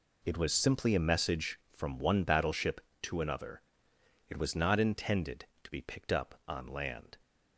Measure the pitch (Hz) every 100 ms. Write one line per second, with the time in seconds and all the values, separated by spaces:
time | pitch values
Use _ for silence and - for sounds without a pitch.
0 | _ _ 87 82 80 - 135 131 120 98
1 | 80 82 - 82 - - _ - 76 65
2 | 71 98 85 80 80 - - - _ _
3 | - 87 78 69 - - _ _ _ _
4 | _ _ _ 71 73 80 85 104 110 104
5 | - 101 80 62 - _ - 71 - -
6 | - 78 65 - - 71 64 71 69 60
7 | - - _ _ _